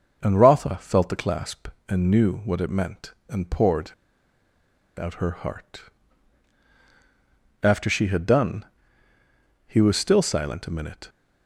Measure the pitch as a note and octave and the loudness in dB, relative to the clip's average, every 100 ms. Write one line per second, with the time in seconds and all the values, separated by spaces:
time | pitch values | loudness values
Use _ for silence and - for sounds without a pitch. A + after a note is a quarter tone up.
0 | _ _ G#2+ G2 B2 D3 - F#2 - G2 | _ _ 0 6 6 6 -2 -10 0 0
1 | F2 F#2 G2+ D#2+ - - - _ - F#2+ | 2 -2 -4 -6 -8 -14 -18 _ -6 -2
2 | F2+ G#2+ G#2 F#2 G#2 F2+ F2 F#2+ F2+ - | 2 4 2 -2 -6 -4 -4 -4 -6 -10
3 | - _ - G2+ F2 - G#2+ D#2+ D#2+ _ | -20 _ -10 -8 -6 0 2 2 -6 _
4 | _ _ _ _ _ _ _ _ _ - | _ _ _ _ _ _ _ _ _ -10
5 | F2 - F2 E2+ C#2+ - _ - - _ | -10 -4 -6 -4 -10 -10 _ -20 -20 _
6 | _ _ _ _ _ _ _ _ _ _ | _ _ _ _ _ _ _ _ _ _
7 | _ _ _ _ _ _ G#2 G#2 G#2+ - | _ _ _ _ _ _ 0 2 -2 -2
8 | G#2 F#2+ F#2 C3 G#2+ - - _ _ _ | 0 -2 2 2 2 -6 -14 _ _ _
9 | _ _ _ _ _ _ _ A2+ G#2+ G2 | _ _ _ _ _ _ _ 4 4 2
10 | - G3+ - D#2+ D2 E2 - E2 D#2 - | 2 2 2 -4 -4 -8 -8 -8 -10 -14
11 | - _ _ _ | -20 _ _ _